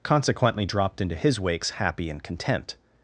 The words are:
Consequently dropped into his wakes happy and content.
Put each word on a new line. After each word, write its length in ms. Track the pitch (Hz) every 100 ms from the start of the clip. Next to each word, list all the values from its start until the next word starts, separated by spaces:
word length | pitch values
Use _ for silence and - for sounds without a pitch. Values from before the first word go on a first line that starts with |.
Consequently 600 | - 151 139 - 120 104
dropped 380 | 98 104 98 -
into 140 | 92 85
his 240 | 151 110
wakes 320 | 92 85 -
happy 380 | - 92 - 82
and 140 | 73
content. 520 | - 85 - 110 - - _ _